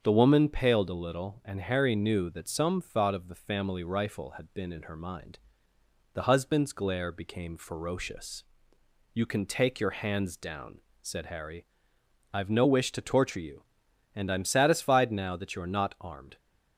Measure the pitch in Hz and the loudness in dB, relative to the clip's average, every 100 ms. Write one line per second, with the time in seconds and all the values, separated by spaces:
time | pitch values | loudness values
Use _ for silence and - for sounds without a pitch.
0 | 110 107 127 147 151 - 127 113 92 87 | 4 6 8 6 4 2 4 4 2 -4
1 | 85 85 95 101 - 98 92 131 135 107 | -6 -6 -8 -10 -10 -10 -2 0 2 2
2 | 107 107 87 82 - - 160 185 - 113 | 2 2 0 -6 -8 -2 0 0 -2 0
3 | 101 98 90 87 - 101 98 90 85 95 | 0 0 -8 -16 -4 -2 -2 -4 -2 -2
4 | 104 - 67 - 80 - 90 82 82 80 | -2 -6 -12 -12 -12 -8 -8 -8 -12 -10
5 | 87 90 - - _ _ _ _ _ _ | -8 -10 -14 -20 _ _ _ _ _ _
6 | _ - 92 135 131 151 143 - 98 90 | _ -2 4 4 4 0 0 -2 -2 0
7 | 87 87 85 - 85 82 - 82 82 87 | -4 -6 -12 -10 -8 -10 -10 -6 -4 -6
8 | - - - - _ _ _ _ _ _ | -8 -10 -12 -14 _ _ _ _ _ _
9 | _ 117 113 110 95 - 127 - 98 - | _ -4 0 -2 -2 0 0 2 -4 -2
10 | 107 101 95 - 85 76 57 - _ _ | -2 -2 -2 -4 -10 -10 -12 -18 _ _
11 | - 90 80 85 78 85 _ _ _ _ | -10 -8 -8 -10 -10 -12 _ _ _ _
12 | _ _ _ 101 95 110 135 131 - - | _ _ _ -6 0 4 6 4 2 -6
13 | - 131 135 95 78 69 _ _ _ _ | 2 2 2 -2 -10 -14 _ _ _ _
14 | _ 104 95 95 92 131 147 165 - 131 | _ -6 -2 -2 2 4 6 4 4 4
15 | 120 101 92 90 92 - 87 101 98 - | 4 0 -4 -6 -8 -8 -4 -2 -2 -4
16 | 87 69 67 - _ _ _ | -12 -12 -16 -20 _ _ _